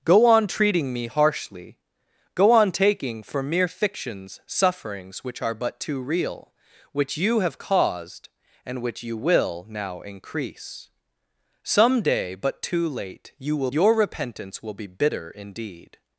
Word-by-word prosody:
Go 195 +9 +8
on 225 -2 +7
treating 180 -9 +1
me 120 -1 -4
harshly; 115 -9 -1 0.6
go 200 +5 +6
on 220 -4 +7
taking 170 - +1
for 135 +6 -4
mere 175 +6 +2
fictions 125 - -5
sufferings 105 - -1
which 125 -2 -7
are 115 - 0
but 120 +2 -5
too 140 -3 -4
real, 155 +8 -3 0.4
which 145 0 -1
you 215 +6 +2
have 175 -3 -2
caused, 90 - -1 0.4
and 125 0 -6
which 120 0 -5
you 115 -1 -5
will 110 - +1
now 100 -4 -6
increase. 100 -2 -8 0.7
Some 240 +4 +5
day, 90 - 0
but 100 +9 -4
too 170 -2 0
late, 100 -10 -9
you 150 +2 -2
will 135 -3 -1
your 205 +9 +5
repentance 120 - -3
will 105 -2 -8
be 105 - -9
bitter 95 - -2
indeed." 100 -3 -12
135 Hz, 150 wpm, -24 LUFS, -, 0.7 s, Go